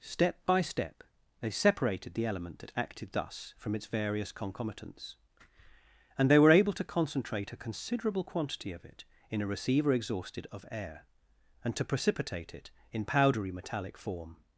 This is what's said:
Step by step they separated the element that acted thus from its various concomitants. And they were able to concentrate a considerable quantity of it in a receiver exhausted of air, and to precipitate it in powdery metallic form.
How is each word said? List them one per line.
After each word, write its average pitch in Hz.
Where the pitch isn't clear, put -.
Step -
by 185
step -
they 110
separated 107
the 113
element 87
that -
acted -
thus -
from 107
its 107
various 104
concomitants. -
And 135
they 147
were 151
able 180
to 180
concentrate 135
a -
considerable 190
quantity 143
of 85
it -
in 107
a 104
receiver 135
exhausted 107
of 98
air, 85
and 117
to 135
precipitate 135
it -
in 107
powdery 127
metallic 95
form. 82